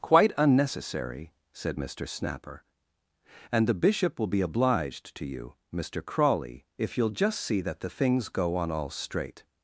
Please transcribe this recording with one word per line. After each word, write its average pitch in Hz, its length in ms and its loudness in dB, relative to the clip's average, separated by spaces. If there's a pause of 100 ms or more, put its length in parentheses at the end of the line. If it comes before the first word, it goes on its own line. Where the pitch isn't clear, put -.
"Quite 180 340 6
unnecessary," 82 960 2 (220)
said 76 240 -4
Mister 71 300 -6
Snapper. 71 580 -8 (880)
"And 113 160 4
the 113 60 2
bishop 175 440 2
will 98 140 0
be 101 80 2
obliged 90 760 0
to 78 100 -8
you, 62 300 -8 (180)
Mister 85 280 -4
Crawley, 80 640 0 (140)
if 110 180 -4
you'll 113 180 2
just 208 280 0
see 104 180 0
that 85 220 -4
the 92 80 -6
things 127 400 0
go 87 260 0
on 85 160 -2
all 76 180 -4
straight." - 540 -8 (200)